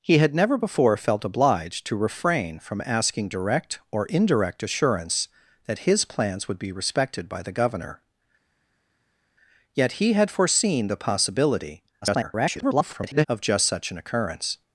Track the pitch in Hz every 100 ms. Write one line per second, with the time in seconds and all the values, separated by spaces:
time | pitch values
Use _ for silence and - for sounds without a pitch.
0 | - 156 151 151 208 269 220 - 123 104
1 | - 104 101 110 139 92 85 - - 104
2 | 107 - 175 165 85 80 - 104 - 113
3 | - - 98 95 95 135 - - _ 107
4 | 104 160 214 123 90 - 107 - 143 95
5 | 82 - - _ _ _ - 104 - 202
6 | - - 104 95 - 95 98 92 - -
7 | 135 - 85 92 90 98 120 110 78 -
8 | _ _ _ _ _ _ _ _ _ _
9 | _ _ _ _ _ _ _ - 127 -
10 | 214 208 208 - 180 - 214 143 101 101
11 | - 98 - 101 147 101 76 78 _ _
12 | 107 101 110 107 151 - 269 143 - -
13 | - 143 151 110 - 101 - 90 - 87
14 | - 117 98 78 - - _